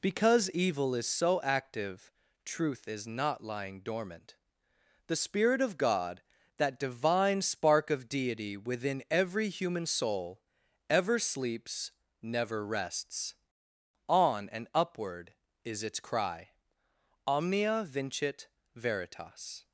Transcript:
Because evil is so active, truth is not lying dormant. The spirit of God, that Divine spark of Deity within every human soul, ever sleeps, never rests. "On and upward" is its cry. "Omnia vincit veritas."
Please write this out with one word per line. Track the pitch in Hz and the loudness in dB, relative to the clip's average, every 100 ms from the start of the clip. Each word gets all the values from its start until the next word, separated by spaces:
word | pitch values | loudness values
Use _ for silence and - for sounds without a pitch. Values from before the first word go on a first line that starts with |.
Because | 196 - 226 240 190 | 0 4 6 6 4
evil | 165 185 143 135 123 | 2 0 2 0 0
is | 117 | -2
so | - 170 185 | 0 2 2
active, | 135 135 - 113 101 92 - _ _ _ - | 2 0 -2 -6 -6 -8 -18 _ _ _ -12
truth | - 160 127 - | -2 -2 -2 -8
is | 107 110 | -8 -6
not | 117 147 127 | -2 -2 -2
lying | 107 104 98 95 | -6 -6 -6 -8
dormant. | 101 113 101 82 - - _ _ _ _ _ _ - | -6 -6 -6 -12 -18 -20 _ _ _ _ _ _ -4
The | 165 | -2
spirit | - 202 226 254 | 0 2 2 4
of | 262 165 | 0 2
God, | 127 98 87 90 _ _ _ - | 2 2 0 -8 _ _ _ -2
that | 143 127 | -2 0
Divine | 135 120 151 180 196 196 | -6 0 4 4 4 2
spark | 190 - 156 151 151 | 0 4 6 6 4
of | 143 123 | -2 0
Deity | 139 127 113 104 101 | 0 0 -2 -4 -6
within | 113 123 135 135 - | -4 -2 -2 -4 0
every | 165 190 196 214 | 2 2 0 -2
human | - 180 175 165 | -2 -2 -2 0
soul, | - 117 101 87 98 _ _ _ _ - | 0 0 -2 -4 -12 _ _ _ _ 2
ever | 160 185 233 | 2 4 2
sleeps, | - 139 127 117 - - - _ _ _ | 2 0 -2 -4 -6 -8 -8 _ _ _
never | 113 120 110 110 104 | -4 -2 -2 -4 -2
rests. | 107 87 - - - - - _ _ _ _ _ _ - | -2 -2 -6 -8 -8 -8 -10 _ _ _ _ _ _ 2
"On | 175 165 107 101 | 4 4 2 -6
and | 110 117 | -10 -2
upward" | 156 170 - 101 87 87 _ _ _ | 0 0 -2 -8 -8 -14 _ _ _
is | 117 107 | -8 -6
its | 107 - | -4 -6
cry. | - 117 98 85 - _ _ _ _ _ _ _ - | -2 -2 -2 -4 -14 _ _ _ _ _ _ _ 0
"Omnia | 143 175 196 208 220 | 0 2 0 0 0
vincit | 185 135 135 - 143 - - _ _ | -2 -4 -4 -2 -4 -4 -18 _ _
veritas." | 120 117 104 87 - 82 - - - _ | -4 -2 -2 -4 -12 -16 -14 -14 -14 _